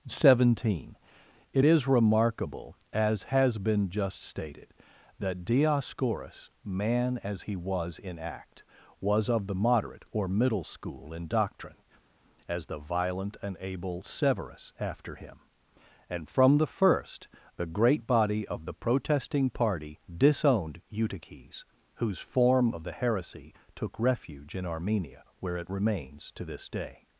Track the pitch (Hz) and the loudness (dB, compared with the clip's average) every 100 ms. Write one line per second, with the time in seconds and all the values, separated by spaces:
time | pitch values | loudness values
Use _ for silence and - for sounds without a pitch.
0 | - - 143 123 123 113 113 85 58 - | -8 4 6 8 6 4 0 -2 -6 -18
1 | _ - - - _ 135 147 165 127 127 | _ -20 -20 -20 _ 2 4 4 4 4
2 | 110 107 113 - 85 64 57 - _ 107 | 6 6 2 0 -6 -6 -12 -18 _ 0
3 | 107 107 - 135 131 110 101 104 98 101 | 0 0 0 2 2 2 0 2 0 -2
4 | 98 - - - 80 - - _ - - | -4 -6 -10 -8 -8 -12 -20 _ -20 -20
5 | - _ 98 90 90 127 151 143 - - | -20 _ -4 -4 0 2 4 0 -2 -4
6 | 127 85 65 - - _ 104 92 107 120 | -2 -2 -8 -16 -20 _ -6 -2 0 2
7 | 123 127 101 98 - 95 90 92 85 - | 0 -2 -4 -6 -6 -6 -2 -2 -2 -6
8 | 95 82 82 - - - _ - - _ | -10 -8 -8 -8 -16 -20 _ -20 -20 _
9 | 98 104 107 113 98 92 113 120 69 71 | 2 2 2 0 0 0 2 2 0 -12
10 | - 110 95 98 123 107 80 - 92 65 | -6 -2 0 2 2 0 -4 -10 -10 -10
11 | 69 82 85 113 101 - - - _ _ | -10 -8 -2 0 0 -4 -16 -16 _ _
12 | _ _ _ _ - 87 82 78 76 87 | _ _ _ _ -6 -6 -4 -10 -2 -2
13 | 92 92 98 - 101 92 95 92 92 87 | 0 -2 -4 -6 -8 -6 -6 -6 -6 -6
14 | - - 139 107 65 - - - 101 87 | -8 0 0 0 -4 -12 -20 -6 -6 -6
15 | - 76 82 - _ _ _ _ - _ | -12 -12 -14 -18 _ _ _ _ -20 _
16 | _ 87 85 - 131 147 156 - 190 92 | _ -8 -2 4 6 6 2 4 4 4
17 | - - - - - - 85 87 120 147 | -2 -18 -20 -20 -20 -6 -4 2 4 2
18 | 117 120 107 107 104 85 82 - 117 135 | 2 2 2 0 -2 -6 -6 -4 0 0
19 | - 139 - 147 135 - 113 87 78 78 | 2 -2 0 0 0 2 0 0 -6 -12
20 | - 87 143 147 147 113 80 73 _ 104 | -14 4 4 6 4 2 0 -10 _ -2
21 | 110 95 - 73 62 - - _ _ - | -2 -2 -12 -20 -18 -20 -20 _ _ -4
22 | 113 95 - 131 123 127 120 85 82 - | -4 -4 -4 2 4 6 2 0 -8 -4
23 | 123 104 - - - - _ - 104 - | -2 -2 -4 -14 -18 -20 _ -8 -8 0
24 | 120 123 - 69 76 95 90 80 92 110 | 2 2 -4 -14 -8 -6 -4 -2 0 0
25 | 85 - _ _ - 87 85 95 107 98 | -2 -10 _ _ -4 -4 -4 0 0 0
26 | 67 73 - - 85 76 - 101 73 - | -6 -14 -16 -10 -8 -8 -8 -8 -8 -12
27 | _ | _